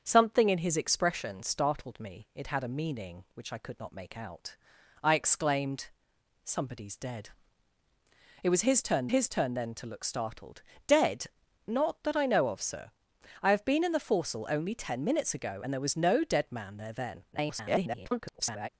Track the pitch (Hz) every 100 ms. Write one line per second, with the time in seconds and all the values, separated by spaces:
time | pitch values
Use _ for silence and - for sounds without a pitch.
0 | - 233 226 - 214 180 170 156 - -
1 | 175 - 113 95 - - 143 151 127 -
2 | 110 92 - - 135 143 123 135 160 123
3 | 95 87 - - - 117 - 123 98 90
4 | 92 113 107 82 - - _ - _ -
5 | 151 156 - - 151 139 139 135 - _
6 | _ _ _ _ - - 131 120 101 -
7 | 127 117 - - _ _ _ _ _ _
8 | _ _ - - 180 175 240 269 - 151
9 | 123 262 247 - 131 123 117 113 120 110
10 | - 127 110 - - - - - - 302
11 | 170 107 - _ _ _ - 240 311 -
12 | 302 294 269 196 127 95 - - - _
13 | _ _ - - 190 202 - 294 349 320
14 | - 202 156 113 110 147 170 233 - 123
15 | 151 165 - - 110 98 120 135 139 165
16 | 170 240 330 151 - 120 98 104 110 113
17 | 120 - - - 202 - 214 190 190 -
18 | - 240 - - - 107 104